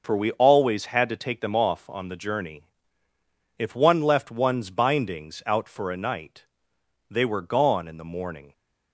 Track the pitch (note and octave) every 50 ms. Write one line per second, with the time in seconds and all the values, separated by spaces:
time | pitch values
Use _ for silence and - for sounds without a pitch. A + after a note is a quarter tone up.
0 | - - A2 G2+ G#2 A2+ - - B2 C3+ C#3+ C#3+ C3+ B2 G#2+ G2+ - - - A#2+
1 | B2 A#2 A#2 - - C3+ A#2+ G#2+ - G#2+ G#2 A#2 A#2 G2 E2+ - - - - G2
2 | F#2+ F2+ F2+ E2+ F2+ G#2 G#2+ G#2+ F#2 D#2+ D#2 D2 D2+ _ _ _ _ _ _ _
3 | _ _ _ _ _ _ _ _ _ _ _ _ A#2+ - - A#2+ C#3 E3 E3+ E3
4 | D3 D3+ D3 C3+ - - A#2 A#2 B2+ C3 B2+ B2 A2 F#2+ F#2+ A#2+ A#2+ C3 D3+ D3
5 | B2 F#2+ F2 D#2 D2+ D#2 - - - A2+ G#2+ A2 - - - - G2+ F2+ F2+ F#2
6 | G2 A#2+ B2 E2+ D#2 D2 _ - _ _ _ _ _ _ _ _ _ _ _ _
7 | _ _ G2+ A2+ B2+ A#2+ G#2+ G2 F2 - A#2 B2+ D3 C#3 A2+ F2+ E2+ E2 D#2+ D#2+
8 | E2 E2 E2+ F2 F#2 F2+ E2 C#2+ C#2+ C#2+ _ _ _ _ _ _ _ _